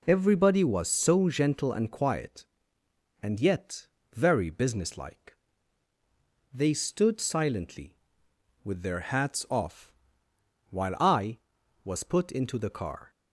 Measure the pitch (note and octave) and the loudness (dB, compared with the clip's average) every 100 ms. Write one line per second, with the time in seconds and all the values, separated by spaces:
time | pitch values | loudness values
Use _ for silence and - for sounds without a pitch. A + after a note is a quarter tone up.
0 | - F#3+ F#3+ G3 G3 F#3+ E3 F#2 F2 - | 2 4 4 6 6 6 2 0 -2 0
1 | - F#3 F3+ - C#3+ C#3+ C#3 - A2 - | 4 4 2 2 0 0 -2 -2 -4 0
2 | C#3 E2 - - _ _ _ _ _ _ | 0 0 -6 -18 _ _ _ _ _ _
3 | _ _ G#2 G#2+ D#3+ F#3 _ - - _ | _ _ -6 0 2 0 _ -18 -18 _
4 | _ A2+ D#3+ C#3+ E2 D#2 B2+ A2 E2 - | _ 0 4 4 0 -2 -2 -2 -6 -10
5 | C2+ _ - _ _ _ _ _ _ _ | -14 _ -20 _ _ _ _ _ _ _
6 | _ _ _ _ _ B2+ D3+ D3 - - | _ _ _ _ _ 0 0 0 -4 2
7 | A3 A3 - D#3+ D#3 A2 E2+ - C#2 _ | 2 2 -4 0 0 -2 -6 -12 -16 _
8 | _ _ _ _ _ _ G2+ F#2 F#2 F2+ | _ _ _ _ _ _ -8 -6 -4 -6
9 | F2+ C3 C#3 - - B2+ E2+ - - _ | -2 -2 -2 -4 -4 -4 -4 -10 -20 _
10 | _ _ _ _ _ _ _ F#2+ F#2+ F#2+ | _ _ _ _ _ _ _ -6 -4 0
11 | F3+ C#3 G#2 B2 _ _ _ _ F#2+ F2+ | 2 2 -2 -10 _ _ _ _ -8 -8
12 | - F#3 F3+ C3 C3 B2 G2+ - E2+ C2 | 0 -2 0 -4 -4 -4 -6 -6 -8 -8
13 | - _ _ | -16 _ _